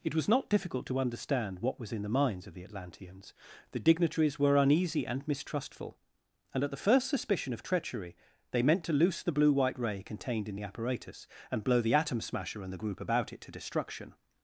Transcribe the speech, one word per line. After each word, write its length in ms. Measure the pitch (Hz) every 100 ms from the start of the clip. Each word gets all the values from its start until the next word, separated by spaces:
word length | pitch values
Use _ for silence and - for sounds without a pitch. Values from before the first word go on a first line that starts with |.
It 120 | 165
was 140 | 160 147
not 200 | 254 -
difficult 380 | 208 170 127 -
to 120 | 131
understand 600 | 127 117 - 131 104 90
what 200 | 113 -
was 140 | 107
in 80 | 110
the 80 | 104
minds 380 | 123 139 92 90
of 80 |
the 80 | 87
Atlanteans. 720 | 90 101 90 - 90 95 - _ - - _
The 80 | 120
dignitaries 600 | 107 165 165 - 156 143
were 180 | 143 143
uneasy 480 | 139 156 180 160
and 220 | 120 131 143
mistrustful, 720 | 139 - 143 - - 101 - _ _ _ _ _
and 100 | 131
at 80 | 143
the 120 | 139
first 240 | 196 262 -
suspicion 460 | 277 - 190 -
of 80 | 120
treachery 540 | - 180 - 117 87 - _ _ _
they 140 | 123
meant 200 | 123 180
to 80 | 170
loose 300 | 147 180 -
the 80 | -
blue 220 | 143 147
white 260 | 139 131 127
Ray 240 | 117 101
contained 460 | - 107 - 113 104
in 60 |
the 100 | 98
apparatus, 640 | 101 104 117 127 - - - - -
and 120 | 120
blow 180 | 101 123
the 120 | 113
Atom 280 | 139 160 120
Smasher 420 | - 107 90 107
and 80 | 92
the 100 | 92
group 180 | 107 95
about 340 | 92 120 113
it 80 | -
to 100 | -
destruction. 600 | - - 156 - - - - _ _